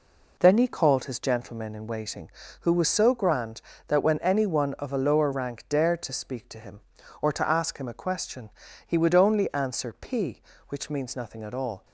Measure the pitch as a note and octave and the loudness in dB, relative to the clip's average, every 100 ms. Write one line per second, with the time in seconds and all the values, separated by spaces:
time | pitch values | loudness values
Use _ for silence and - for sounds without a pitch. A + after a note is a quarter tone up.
0 | _ _ _ _ F3+ G#3 B3 - D#3 C3+ | _ _ _ _ 6 6 2 4 4 4
1 | - B2 - B2 - A2+ A2 G#2+ G#2+ A2+ | 0 -4 0 -2 -2 -8 -8 -8 -8 -6
2 | G#2+ G#2 D#2+ - - - E3+ F3 D#3+ - | -8 -12 -14 -18 -20 -2 0 2 2 4
3 | A3 B3 F#3 C#3 A2+ A2+ - - - D3 | 2 4 0 0 -4 -12 -18 -20 0 2
4 | - D#3 F3+ G3+ G#3 D#3 C#3+ - C#3 C3+ | 2 2 2 2 2 0 0 -4 -4 -2
5 | C#3 D3+ D3 C#3 B2+ A#2+ - D3 E3 E3+ | 2 2 2 -2 -6 -8 -2 2 2 0
6 | - - - A#2+ _ A2 A#2+ G2+ _ - | -6 -10 -8 -10 _ -16 -14 -16 _ -20
7 | - - D3+ - - E3 E3 - B2+ A2+ | -20 -4 -2 0 0 0 -2 -6 -8 -6
8 | F#3 F#3 - - A2 - - - _ E3 | -6 -6 -6 -12 -14 -18 -20 -20 _ 2
9 | E3 F3+ G3+ G#3+ G3+ C#3+ C3+ - B2 - | 6 6 6 4 0 -2 -2 -4 -8 -10
10 | - B3 D#3 - - - _ C#3+ - D3 | -6 -2 -2 -6 -20 -20 _ -10 -4 -6
11 | B2+ C3 A#2 A2+ G#2+ B2 B2+ F#2+ _ | -4 -8 -8 -8 -8 -4 -4 -6 _